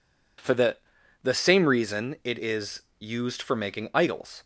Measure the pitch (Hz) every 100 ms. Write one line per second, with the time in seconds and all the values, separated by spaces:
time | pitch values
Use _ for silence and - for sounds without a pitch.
0 | _ _ _ _ - 123 117 - _ _
1 | _ _ 127 127 - 190 165 123 107 104
2 | 120 151 123 120 113 110 101 - _ _
3 | 107 117 123 - - 120 101 101 107 -
4 | 170 87 - -